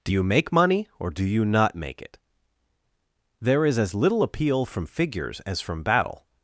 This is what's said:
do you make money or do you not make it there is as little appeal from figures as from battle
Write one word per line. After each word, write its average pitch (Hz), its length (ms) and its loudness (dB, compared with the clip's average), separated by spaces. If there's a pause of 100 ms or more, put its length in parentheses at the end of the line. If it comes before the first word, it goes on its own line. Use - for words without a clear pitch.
do 95 100 -2
you 95 140 2
make 104 300 2
money 185 360 2 (100)
or 90 120 -4
do 95 140 -4
you 107 200 2
not 107 300 2
make 76 280 -10
it - 160 -20 (1200)
there 135 240 2
is 131 140 2
as 101 160 0
little 190 280 2
appeal 131 440 0
from 85 220 -6
figures 98 540 -6
as 92 200 -6
from 80 220 -6
battle 98 420 -2 (200)